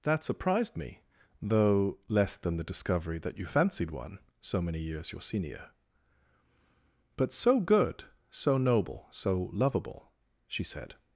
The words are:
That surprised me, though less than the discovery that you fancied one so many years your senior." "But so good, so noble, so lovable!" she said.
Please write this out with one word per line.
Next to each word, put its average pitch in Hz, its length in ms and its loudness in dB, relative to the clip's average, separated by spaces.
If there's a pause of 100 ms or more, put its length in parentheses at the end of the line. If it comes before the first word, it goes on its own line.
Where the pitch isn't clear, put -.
That 156 200 0
surprised - 520 -2
me, 73 280 -10 (380)
though 104 560 4 (100)
less 101 280 2
than 85 220 -2
the 82 60 -4
discovery 85 560 -2
that - 180 -6
you 92 80 -6
fancied 143 460 0
one 78 280 -10 (220)
so - 200 -2
many 82 180 -2
years 80 320 -6
your - 100 -12
senior." 80 480 -6 (1500)
"But 131 140 0
so 254 280 4
good, 180 460 2 (260)
so - 260 2
noble, 120 540 2
so 92 420 -2
lovable!" 110 580 -2 (360)
she - 160 -6
said. - 320 -6 (200)